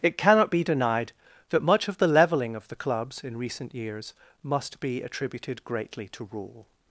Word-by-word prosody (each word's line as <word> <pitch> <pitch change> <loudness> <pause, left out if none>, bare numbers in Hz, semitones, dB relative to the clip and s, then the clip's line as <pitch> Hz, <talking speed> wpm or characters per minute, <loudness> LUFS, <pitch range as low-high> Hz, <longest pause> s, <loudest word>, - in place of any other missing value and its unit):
It 170 -1 +2
cannot 215 +2 +7
be 170 -3 +1
denied 120 -8 0 0.4
that - - +3
much 205 +6 +4
of 200 -2 -5
the 185 - +4
levelling 155 -7 +4
of 110 - -12
the - - -12
clubs 125 -1 -4
in 125 -4 -9
recent 120 +1 -8
years 110 -2 -9 0.3
must 140 -2 -4
be 130 -2 -4
attributed 125 -2 -7
greatly 110 -2 -7
to 115 +4 -13
rule. 110 +2 -13
130 Hz, 185 wpm, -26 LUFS, 115-160 Hz, 0.4 s, cannot